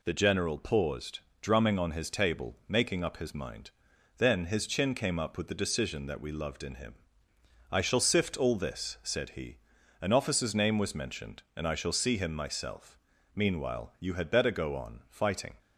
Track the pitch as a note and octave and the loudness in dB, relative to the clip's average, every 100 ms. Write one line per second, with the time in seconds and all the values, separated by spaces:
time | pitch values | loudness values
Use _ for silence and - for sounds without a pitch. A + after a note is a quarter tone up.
0 | - E2+ G2+ F#2+ E2+ D2 - A2+ D#2+ B1+ | -2 4 6 6 2 -2 2 2 2 -2
1 | - - _ _ - A2 A2 G2 F2 D#2 | -8 -14 _ _ 4 6 6 4 0 -2
2 | D#2+ - F#2+ D#2+ A#1+ - - G#2+ A#2+ F#2 | -4 2 2 2 -6 -10 0 0 2 -2
3 | E2+ - D#2+ D2 B1+ A1 - _ _ _ | -4 -4 -8 -8 -10 -10 -18 _ _ _
4 | _ _ B2 G2 E2+ G#2+ - - C#3 B2 | _ _ 2 4 0 -2 -2 0 0 0
5 | G2 E2+ D#2 - E2 F2 G2+ - G2+ D2+ | -2 0 -2 -6 -8 -4 -2 0 -2 -4
6 | C#2 C#2+ D2+ D2+ D2 - C#2+ C2 A#1 - | -8 -8 -6 -6 -6 -8 -12 -12 -14 -16
7 | _ _ _ _ _ - - F#2 F#2+ B2+ | _ _ _ _ _ -20 -2 0 2 2
8 | - F3 - - B2+ A2 D#2 - - - | 4 4 2 2 2 4 -2 -4 -10 -8
9 | - - C2+ - B1 - _ _ _ _ | -6 -6 -6 -10 -12 -14 _ _ _ _
10 | F2+ B2+ D3 C#3+ A#2+ G#2 G#2+ G#2+ G2 D2+ | 2 2 4 0 0 2 2 2 0 -4
11 | C2 - G#1+ - _ - D#2+ D#2 F2 - | -8 -8 -12 -16 _ -4 -2 -2 -2 0
12 | B2+ A2 F2 D#2 C#2+ - B1 G1+ - - | 0 0 -2 -4 -4 -6 -6 -10 -16 -20
13 | _ _ _ G2 G#2 E2+ B1+ A#1+ A#1 _ | _ _ _ 0 0 2 -2 -4 -8 _
14 | F2+ F2+ D#2+ A#2 B2 F2+ D#2 C#2 A#1 A1+ | -4 -4 2 4 4 0 -2 -4 -8 -14
15 | - - G#2 F#2 - - _ | -20 -2 -2 0 -8 -16 _